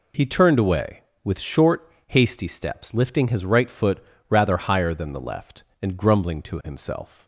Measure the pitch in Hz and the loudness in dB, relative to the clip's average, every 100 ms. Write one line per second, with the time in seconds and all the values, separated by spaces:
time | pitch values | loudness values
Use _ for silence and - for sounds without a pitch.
0 | _ - 131 - 180 131 98 80 - - | _ -4 -2 4 4 6 4 0 -2 -14
1 | _ _ 104 92 - - 160 165 _ _ | _ _ -4 -4 -2 4 4 2 _ _
2 | _ 135 120 - 87 - 78 - - 113 | _ 2 2 -2 -10 -8 -10 -10 -8 -4
3 | 127 - 123 117 92 117 127 - 104 92 | -2 -2 -2 -2 2 2 0 -2 -2 -2
4 | _ _ _ 107 98 90 - 95 87 80 | _ _ _ 0 2 -2 0 0 0 -4
5 | 78 69 62 50 - - _ _ 98 92 | -8 -8 -10 -12 -14 -20 _ _ -8 -2
6 | 104 104 87 78 - 82 78 67 - - | 2 2 0 -6 -8 -12 -10 -12 -10 -10
7 | - _ | -12 _